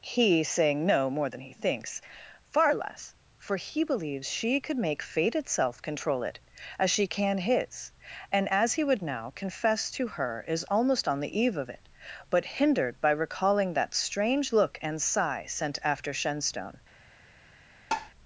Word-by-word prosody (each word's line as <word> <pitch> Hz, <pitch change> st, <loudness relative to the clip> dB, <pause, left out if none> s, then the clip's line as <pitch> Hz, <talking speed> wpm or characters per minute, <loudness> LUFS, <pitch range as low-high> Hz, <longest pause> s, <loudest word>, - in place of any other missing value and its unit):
He 200 Hz, -10 st, +4 dB
saying 150 Hz, -2 st, +2 dB
no 135 Hz, -8 st, +3 dB
more 145 Hz, 0 st, -1 dB
than 125 Hz, -, -12 dB
he 130 Hz, 0 st, -14 dB
thinks; -, -, -3 dB, 0.4 s
far 300 Hz, 0 st, +4 dB
less. -, -, -8 dB, 0.2 s
For 200 Hz, -, -3 dB
he 305 Hz, -, -2 dB
believes 155 Hz, -, -3 dB
she 245 Hz, +5 st, +1 dB
could 290 Hz, -1 st, -4 dB
make 155 Hz, -9 st, -1 dB
fate 165 Hz, -, 0 dB
itself 130 Hz, -, 0 dB
control 145 Hz, -4 st, -3 dB
it, -, -, -6 dB, 0.4 s
as 190 Hz, -, +4 dB
she 205 Hz, +2 st, +4 dB
can 195 Hz, +2 st, 0 dB
his. 235 Hz, +7 st, -1 dB, 0.4 s
And 200 Hz, 0 st, +2 dB
as 215 Hz, +5 st, +4 dB
he 315 Hz, -, +1 dB
would 265 Hz, -9 st, +1 dB
now 125 Hz, -6 st, -5 dB
confess 220 Hz, +3 st, -1 dB
to 255 Hz, -, -2 dB
her 115 Hz, -, -4 dB
is 160 Hz, 0 st, -1 dB
almost 240 Hz, +5 st, +2 dB
on 140 Hz, -, +1 dB
the 145 Hz, +8 st, -3 dB
eve 245 Hz, -1 st, +3 dB
of 135 Hz, -4 st, -5 dB
it -, -, -14 dB, 0.4 s
but 175 Hz, -1 st, +1 dB
hindered 270 Hz, -, +2 dB
by 150 Hz, -, +4 dB
recalling 185 Hz, +4 st, +1 dB
that -, -, 0 dB
strange 255 Hz, +7 st, +1 dB
look 215 Hz, -3 st, +3 dB
and 155 Hz, 0 st, -4 dB
sigh -, -, +1 dB
sent 145 Hz, -2 st, -3 dB
after 145 Hz, -1 st, -1 dB
Shenstone. 145 Hz, -1 st, -2 dB
185 Hz, 165 wpm, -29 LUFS, 145-230 Hz, 0.4 s, He